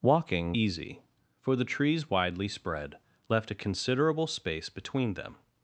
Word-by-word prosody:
Walking 105 - +4
easy, 100 -7 0 0.4
for 130 0 +2
the 125 - +2
trees 150 +5 +1
widely 90 +1 +2
spread, 85 -8 -6 0.3
left 110 -1 +2
a - - -5
considerable 130 - +2
space 130 - -3
between 115 +2 -2
them. - - -10
110 Hz, 140 wpm, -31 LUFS, 90-135 Hz, 0.4 s, Walking